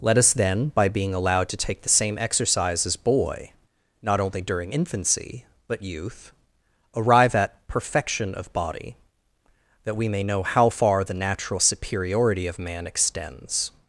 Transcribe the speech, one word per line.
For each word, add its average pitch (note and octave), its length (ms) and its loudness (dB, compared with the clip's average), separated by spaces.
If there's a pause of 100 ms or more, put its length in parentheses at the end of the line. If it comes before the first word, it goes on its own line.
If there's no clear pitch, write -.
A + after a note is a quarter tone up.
Let A2 140 4
us B2 160 6
then, G#2 360 0
by G#2 200 2
being G2 240 -2
allowed F#2 360 0
to G2+ 80 -8
take - 260 -4
the - 60 -4
same G#2+ 280 2
exercise F2+ 720 0
as F2 80 -2
boy, A2 560 0 (500)
not G2+ 180 2
only G2 220 -2
during F#2 320 -4
infancy, B2 720 -4 (220)
but A2+ 160 -6
youth, F2 480 -10 (640)
arrive A#2+ 400 6
at - 320 0
perfection - 680 -2
of - 200 -10
body, E2+ 420 -6 (880)
that G#2+ 140 -6
we A2+ 100 0
may G2+ 160 -2
know G2 200 -2
how A#2 280 4
far G2 380 2
the G2 100 -6
natural F#2+ 460 -4
superiority F#2+ 880 0
of E2+ 100 -8
man E2+ 300 -8
extends. - 840 -4 (180)